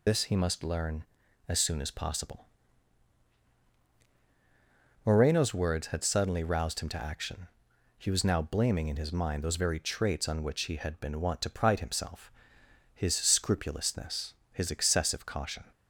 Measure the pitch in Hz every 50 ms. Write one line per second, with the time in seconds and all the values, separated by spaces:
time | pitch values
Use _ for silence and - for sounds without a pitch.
0 | _ 107 107 - - - 104 95 90 87 - - - 80 85 85 80 80 78 78
1 | - _ _ _ _ _ _ _ _ - 90 - - - 85 76 69 - - -
2 | 80 78 76 - - - - - - _ _ _ _ _ _ _ _ _ _ _
3 | _ _ _ _ _ _ _ _ _ _ _ _ _ _ _ _ _ _ _ _
4 | _ _ _ _ _ _ _ _ _ _ _ _ _ _ _ _ _ _ _ _
5 | _ 110 107 107 123 147 165 170 143 - - 90 87 85 80 82 - - - -
6 | - - - 101 101 92 90 85 82 80 87 80 82 80 - - 87 76 - 85
7 | - 76 78 - - - - - 90 - _ _ _ _ _ _ _ _ _ _
8 | - 101 95 95 - 98 87 82 78 - - 101 117 123 101 85 78 78 71 71
9 | 78 76 85 87 85 78 73 73 76 82 80 82 92 85 80 80 - - - -
10 | 113 104 85 71 - - 78 80 76 76 - - - - 82 - - 78 78 -
11 | - 71 76 78 85 90 85 - - - _ - - 110 107 - 104 - - -
12 | - - 87 - - - - - - - - - - _ - _ _ _ _ -
13 | 104 87 - - - - - - - - 104 - - - 71 - - - - -
14 | - - - - - - - _ _ _ _ - 90 90 90 - - - - 87
15 | 82 - - 80 - - - - - - - - - - _ _ _